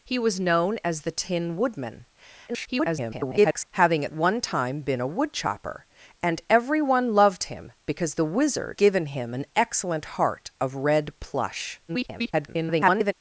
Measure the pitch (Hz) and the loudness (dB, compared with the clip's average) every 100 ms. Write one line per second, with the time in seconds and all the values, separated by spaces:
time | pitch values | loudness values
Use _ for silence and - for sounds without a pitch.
0 | - 247 226 185 180 170 175 220 175 160 | -2 0 0 0 2 2 2 -2 -4 -4
1 | 165 - - 175 170 170 247 196 120 113 | -6 -6 -4 -2 -2 -2 -2 -2 -8 -10
2 | 123 _ - - - 240 - 247 240 160 | -20 _ -20 -20 -10 -10 -4 -2 0 -2
3 | 117 120 135 160 202 - - - 175 160 | -4 -4 -2 4 4 2 -8 2 2 2
4 | 143 156 170 226 - 160 123 143 139 127 | -2 0 0 0 -2 -2 -2 -2 -2 -2
5 | 127 185 294 - - 104 - - _ _ | -2 -2 -4 -2 -4 -4 -8 -12 _ _
6 | - _ 175 165 - 226 240 311 285 254 | -20 _ -4 -4 4 2 4 0 2 2
7 | 247 208 202 185 - 113 85 _ - 175 | 2 6 6 4 -10 -10 -14 _ -8 -4
8 | 165 - 156 190 294 - - - 202 185 | -2 0 0 2 0 0 -6 4 4 4
9 | 147 139 120 123 143 - 240 - 185 160 | -2 -6 -6 -6 -2 0 0 -2 -2 -4
10 | - - 147 85 - _ 131 135 143 151 | -4 0 0 0 -14 _ -4 0 2 2
11 | 151 _ - 139 98 - - - - 202 | 0 _ -6 -2 -2 -4 -12 -14 -6 -6
12 | 247 92 233 160 147 165 160 165 185 196 | -4 -6 -2 -2 -2 -4 0 4 4 4
13 | 202 - | 0 0